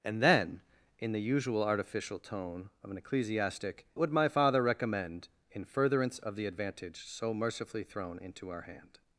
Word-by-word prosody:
And 110 +1 -3
then, - - +7 0.4
in 115 0 -3
the 105 -1 -1
usual 125 -2 +1
artificial 105 -1 -1
tone 90 -1 -8
of 100 - -12
an 95 - -7
ecclesiastic 110 -3 -2
'Would 165 -1 +2
my 155 -1 +5
father 140 -3 +5
recommend 100 -8 -1 0.2
in 100 - -9
furtherance 135 +3 +2
of 105 -2 -7
the 105 -1 -3
advantage 95 -3 -7
so 115 0 -4
mercifully 115 -1 -3
thrown 90 -3 -8
into 95 0 -12
our 85 -1 -8
hand? - - -17
105 Hz, 165 wpm, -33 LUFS, 95-125 Hz, 0.4 s, then